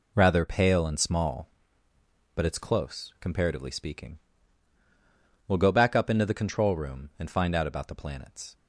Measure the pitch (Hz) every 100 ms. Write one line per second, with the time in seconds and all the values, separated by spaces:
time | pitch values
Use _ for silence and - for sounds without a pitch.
0 | _ - 92 85 82 - 95 92 80 76
1 | - 85 80 64 73 _ _ _ _ _
2 | _ _ _ - 82 - - 110 67 -
3 | - _ 92 80 87 71 65 - 78 73
4 | 69 78 _ _ _ _ _ _ _ _
5 | _ _ _ _ - 95 98 98 120 120
6 | 110 110 104 107 104 - 104 85 71 65
7 | 73 _ 80 95 90 85 76 69 73 -
8 | 76 67 62 - - _